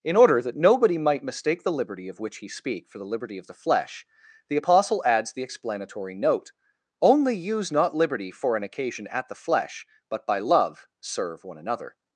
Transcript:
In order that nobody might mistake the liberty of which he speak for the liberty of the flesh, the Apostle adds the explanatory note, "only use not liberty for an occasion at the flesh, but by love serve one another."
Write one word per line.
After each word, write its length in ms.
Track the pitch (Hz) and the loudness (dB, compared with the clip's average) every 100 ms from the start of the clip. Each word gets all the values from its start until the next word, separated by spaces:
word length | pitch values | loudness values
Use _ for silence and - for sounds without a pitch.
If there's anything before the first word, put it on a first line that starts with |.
In 120 | 156 | 2
order 260 | 190 240 123 | 6 6 6
that 140 | 123 | 0
nobody 420 | 143 175 247 226 170 | 4 4 6 4 4
might 260 | 151 143 | 0 0
mistake 400 | 135 - 151 170 | -4 -4 -4 -2
the 80 | 190 | -2
liberty 360 | 151 107 92 92 | -2 -4 -6 -10
of 120 | - | -8
which 180 | 107 - | -10 -10
he 100 | 101 | -14
speak 420 | - 139 92 _ | -10 -8 -8 _
for 80 | 107 | -14
the 80 | |
liberty 320 | 98 110 98 95 | -8 -8 -8 -12
of 100 | 90 | -14
the 60 | |
flesh, 520 | 90 - 113 71 - - _ - _ _ | -8 0 0 -2 -16 -20 _ -20 _ _
the 80 | 143 | -2
Apostle 480 | 143 180 196 202 127 | 4 4 4 0 2
adds 280 | 113 113 | 2 0
the 100 | - | -10
explanatory 720 | 127 - 117 104 98 107 95 95 | -10 -10 -8 -6 -8 -10 -10 -2
note, 360 | 143 127 - _ _ _ _ _ | 0 0 -4 _ _ _ _ _
"only 340 | 185 294 269 214 | 4 4 2 -2
use 360 | 175 220 185 | -4 -4 0
not 220 | 147 170 | 0 0
liberty 380 | 156 165 123 95 | 2 0 0 -8
for 240 | - 135 110 | -4 -2 -2
an 80 | |
occasion 440 | 101 - 127 113 101 | -4 -6 -6 -6 -8
at 200 | 123 - | -8 -8
the 80 | 101 | -12
flesh, 500 | - 147 - - - _ _ | -2 -2 -2 -12 -20 _ _
but 180 | 110 - | -6 -2
by 120 | 101 | -2
love 480 | 113 165 87 78 _ _ | 2 2 2 -4 _ _
serve 440 | - - 87 82 | -10 -6 -6 -8
one 140 | 95 80 | -16 -12
another." 380 | 90 117 65 _ _ | -8 -8 -8 _ _